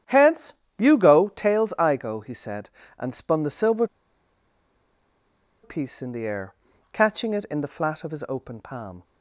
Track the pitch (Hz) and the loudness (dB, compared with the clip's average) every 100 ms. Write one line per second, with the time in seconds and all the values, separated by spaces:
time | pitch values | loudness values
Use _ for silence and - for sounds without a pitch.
0 | _ 269 294 330 - _ _ - 247 302 | _ 6 6 4 -10 _ _ 0 4 6
1 | 175 147 202 - 208 214 220 - 165 139 | 8 8 4 0 0 2 -2 0 0 0
2 | 117 110 107 120 120 104 101 _ - - | -4 -10 -10 -12 -8 -10 -12 _ -20 -10
3 | 127 120 - 160 147 - 220 226 233 _ | -8 -8 -2 -2 0 0 0 0 -2 _
4 | _ _ _ _ _ _ _ _ _ _ | _ _ _ _ _ _ _ _ _ _
5 | _ _ _ _ _ _ _ 170 131 - | _ _ _ _ _ _ _ -8 -8 -10
6 | 127 120 110 101 95 _ _ _ _ - | -10 -8 -6 -6 -10 _ _ _ _ 0
7 | 214 - 226 208 208 151 143 - 156 156 | 0 0 -4 -6 -6 -6 -8 -4 -6 -6
8 | 156 151 - 131 - 113 - 127 104 90 | -12 -10 -8 -8 -10 -18 -14 -14 -14 -16
9 | _ _ | _ _